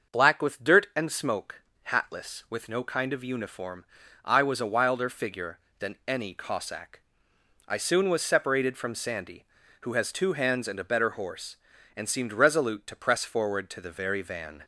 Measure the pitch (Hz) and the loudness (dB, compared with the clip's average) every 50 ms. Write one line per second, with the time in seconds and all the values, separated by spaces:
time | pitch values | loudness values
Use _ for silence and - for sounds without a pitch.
0 | _ _ - 117 131 151 156 - 151 143 - - 117 143 170 202 196 - _ 156 | _ _ 4 8 8 8 8 6 -2 -4 -4 -2 6 8 8 8 8 4 _ -2
1 | 160 156 - - - 135 110 95 - - - - _ _ _ _ _ - - - | -2 -2 -4 -2 0 0 0 -2 -4 -10 -20 -20 _ _ _ _ _ -2 -2 -2
2 | - - - 87 - - - - - _ 113 113 - - 110 123 120 - - 131 | -2 -2 -10 -12 -10 -12 -14 -14 -12 _ -10 -10 -8 -6 -6 -6 -6 -4 -4 -4
3 | 131 131 139 127 123 127 127 120 104 - - - 92 92 90 90 - _ - - | -2 -2 -4 -6 -6 -6 -6 -6 -6 -8 -8 -10 -8 -8 -8 -12 -16 _ -20 -20
4 | - - - - - - 120 135 139 139 131 120 123 104 101 120 127 127 131 123 | -20 -20 -20 -14 0 4 4 4 6 4 0 0 -2 0 2 4 4 4 2 0
5 | 123 123 - - 123 107 90 92 87 85 82 _ _ _ _ _ 104 98 104 _ | -2 -4 -4 -6 -6 -6 -4 -8 -8 -8 -10 _ _ _ _ _ -8 -8 -8 _
6 | _ - 131 127 110 95 87 - - - 104 90 - - - 80 85 _ - _ | _ -6 -4 -4 -4 -8 -10 -12 -8 -6 -6 -6 -6 -8 -10 -12 -14 _ -20 _
7 | _ _ _ _ _ _ _ _ _ _ _ _ _ - 104 104 - - 170 180 | _ _ _ _ _ _ _ _ _ _ _ _ _ -6 -4 -4 0 2 2 2
8 | 196 190 175 156 - - 170 151 - 139 135 135 127 131 127 - - 120 113 - | 4 2 0 0 2 2 2 2 4 2 0 2 2 0 -2 -4 -8 -6 -6 -6
9 | - 120 117 101 90 87 85 - _ _ _ _ _ _ - _ - 123 113 120 | -6 -4 -4 -4 -6 -8 -16 -20 _ _ _ _ _ _ -20 _ -8 -2 0 0
10 | 104 - - - 185 190 170 147 131 127 127 127 117 110 98 95 90 - 120 117 | 0 0 -2 0 0 0 0 0 0 0 0 0 -2 -6 -6 -8 -4 -2 0 2
11 | 117 110 - - 101 87 - - - - - _ _ _ - - - _ _ 107 | 2 0 -2 -4 -8 -8 -8 -10 -14 -16 -16 _ _ _ -20 -20 -20 _ _ -8
12 | 110 - - 135 123 113 104 104 135 156 151 160 139 113 110 101 _ - - _ | -6 -4 -2 -4 -4 -4 4 6 6 6 6 4 0 0 -2 -4 _ -16 -18 _
13 | - - 120 - - - - 117 107 104 101 98 95 - - 107 90 87 85 - | 0 0 0 0 0 -4 -2 0 0 0 0 -2 -4 -6 -14 -12 -12 -12 -8 -4
14 | 95 95 98 98 90 - 92 85 80 76 78 73 - | -4 -2 -2 -4 -4 -8 -10 -10 -10 -12 -14 -16 -18